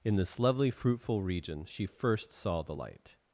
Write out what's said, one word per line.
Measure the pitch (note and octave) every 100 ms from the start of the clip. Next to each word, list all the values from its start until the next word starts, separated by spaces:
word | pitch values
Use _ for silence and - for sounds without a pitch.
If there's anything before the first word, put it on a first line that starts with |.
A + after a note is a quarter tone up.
In | A2+
this | G2+ F2+ -
lovely | B2 C3 C#3
fruitful | - B2+ A#2+ - A2
region | F#2 F2+ E2 D2+
she | D#2+ -
first | G2 - B2+ A2 -
saw | - G#2 E2+
the | D2+
light. | C#2+ A1+ G1+ - - _